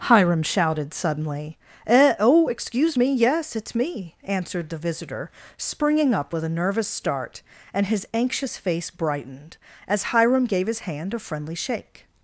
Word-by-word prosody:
Hiram 180 -9 +6
shouted 155 -3 0
suddenly. 150 -2 -4 0.3
"Eh, 265 +5 +7
oh, 295 +10 +6
excuse 265 +5 0
me, 250 +2 +3
yes, 275 +4 +2
it's 220 0 -6
me," 230 - -3
answered 180 -4 -4
the 165 - -6
visitor, 165 +1 -6 0.3
springing 300 -3 +2
up 165 -3 -2
with 165 -1 -2
a 160 - -2
nervous 195 +6 -1
start, - - -4 0.3
and 200 0 +1
his 210 -2 -1
anxious 250 +3 -1
face 170 -2 -3
brightened 145 -2 -6 0.3
as 205 +1 0
Hiram 245 +2 +5
gave 190 -3 0
his 225 0 -2
hand 170 +4 -6
a 235 - -2
friendly 155 -4 -7
shake. 245 +8 -6
195 Hz, 155 wpm, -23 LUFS, 165-240 Hz, 0.3 s, Eh